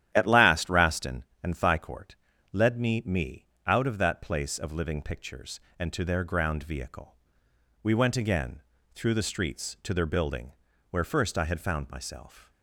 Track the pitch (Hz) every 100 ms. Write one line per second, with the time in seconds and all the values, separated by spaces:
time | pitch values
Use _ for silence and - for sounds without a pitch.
0 | _ 104 107 120 104 78 - 87 82 -
1 | - 64 - _ 87 85 92 80 - 60
2 | - - _ _ _ 95 117 120 117 113
3 | - 92 67 - _ _ - 107 135 104
4 | 87 - - 78 71 - 76 78 80 73
5 | - 78 - 67 - - _ - 85 -
6 | 87 90 85 90 78 78 73 73 62 -
7 | - _ _ _ _ _ _ _ 107 110
8 | 127 127 107 87 62 64 _ _ _ -
9 | 117 110 - - 82 - - - - 92
10 | 98 90 76 67 64 _ _ _ _ 90
11 | 82 - - 95 80 85 - 78 67 67
12 | - 65 - - - _